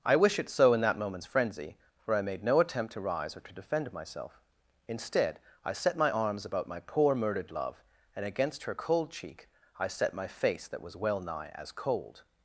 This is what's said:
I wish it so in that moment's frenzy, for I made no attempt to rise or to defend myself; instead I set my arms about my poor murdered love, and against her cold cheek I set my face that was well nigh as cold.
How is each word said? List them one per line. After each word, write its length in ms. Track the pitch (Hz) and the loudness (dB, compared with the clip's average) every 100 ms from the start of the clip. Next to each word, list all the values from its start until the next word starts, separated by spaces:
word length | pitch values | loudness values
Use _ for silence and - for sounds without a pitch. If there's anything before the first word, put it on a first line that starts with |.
I 120 | - | 6
wish 240 | 147 202 202 | 6 6 4
it 100 | - | -4
so 240 | - 131 | 6 8
in 80 | 117 | 8
that 160 | 110 101 | 4 2
moment's 300 | 104 92 - | -2 -6 -2
frenzy, 500 | 135 117 98 76 - _ _ | 0 0 -2 -10 -12 _ _
for 120 | - | 0
I 80 | 107 | 0
made 200 | 98 95 | 0 -2
no 160 | 107 143 | 4 4
attempt 340 | 170 - 110 | 4 0 -4
to 60 | 110 | -4
rise 380 | 95 85 76 - | -2 -2 -4 -8
or 40 | |
to 120 | - | -14
defend 400 | 92 - 151 143 | -16 -4 -4 -4
myself; 480 | 90 78 - 60 - _ _ _ _ - | -8 -10 -10 -12 -14 _ _ _ _ -10
instead 520 | 113 - 185 95 78 - _ | -8 -2 0 0 -2 -20 _
I 100 | - | -6
set 220 | 98 180 | 0 0
my 160 | 165 151 | 2 2
arms 380 | 110 110 101 101 | 2 0 -2 -4
about 220 | 95 - | -4 -4
my 120 | 85 | -10
poor 340 | - 151 147 131 | -4 2 4 4
murdered 340 | 107 98 - | 0 -2 -4
love, 320 | 80 64 - _ _ _ - | -6 -6 -8 _ _ _ -8
and 80 | |
against 400 | 101 98 139 - | -6 -2 -2 -2
her 120 | - | -8
cold 360 | 98 - 170 156 | -8 0 0 0
cheek 380 | - 82 - - _ _ - | -10 -14 -16 -20 _ _ -6
I 80 | 95 | -6
set 260 | - - | -2 -2
my 140 | - 95 | -2 -8
face 400 | - 123 85 - | 0 0 0 -8
that 140 | - | -10
was 160 | 85 87 | -10 -4
well 240 | 104 101 | -2 0
nigh 280 | 87 78 76 | -4 -6 -8
as 160 | - - | -12 -12
cold. 520 | - 139 113 57 - _ _ | -6 -2 -2 -4 -18 _ _